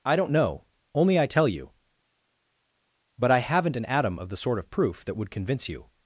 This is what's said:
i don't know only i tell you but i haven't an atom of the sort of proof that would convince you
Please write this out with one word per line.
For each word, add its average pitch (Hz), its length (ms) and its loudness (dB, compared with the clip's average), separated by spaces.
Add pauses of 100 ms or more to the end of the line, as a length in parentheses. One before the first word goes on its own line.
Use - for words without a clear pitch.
i 139 120 2
don't 180 160 0
know 123 340 2 (300)
only 180 240 4
i 147 80 2
tell 156 200 2
you 73 260 -4 (1500)
but 123 100 2
i 127 80 6
haven't 156 400 0
an 113 80 -6
atom 123 320 -2
of 92 120 -10
the 101 80 -8
sort 123 200 -2
of 92 140 -8
proof 123 340 -2
that - 100 -6
would 107 140 -6
convince 107 400 -4
you - 220 -12 (140)